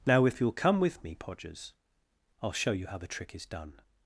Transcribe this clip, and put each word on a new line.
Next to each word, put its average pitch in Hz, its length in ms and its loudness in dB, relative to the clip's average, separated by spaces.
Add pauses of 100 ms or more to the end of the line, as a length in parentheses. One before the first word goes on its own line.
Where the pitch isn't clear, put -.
Now, 131 200 6
if 123 140 2
you'll 117 120 4
come 190 280 2
with 180 240 0
me, 82 120 -8
Podgers, - 580 -12 (680)
I'll 107 100 -2
show - 200 0
you 92 160 -2
how 98 100 -8
the 85 100 -8
trick - 280 -10
is 82 100 -12
done.' 78 360 -12 (240)